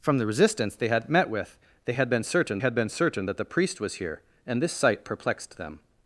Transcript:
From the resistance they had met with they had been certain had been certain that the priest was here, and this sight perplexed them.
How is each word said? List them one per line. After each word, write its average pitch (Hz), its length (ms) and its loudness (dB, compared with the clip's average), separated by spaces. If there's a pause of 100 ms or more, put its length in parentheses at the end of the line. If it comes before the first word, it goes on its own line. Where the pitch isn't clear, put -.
From 143 160 4
the 117 80 2
resistance 110 500 2
they 120 120 -2
had 117 220 2
met 165 200 2
with 104 280 -6 (280)
they 123 80 -2
had 123 160 0
been 117 140 0
certain 147 360 0
had 120 160 0
been 113 140 0
certain 143 380 -2
that 95 120 -4
the 104 80 -4
priest - 360 -2
was 101 140 -4
here, 82 260 -6 (240)
and 123 160 -2
this 165 120 -2
sight 113 300 2
perplexed - 540 -6
them. 76 220 -10 (280)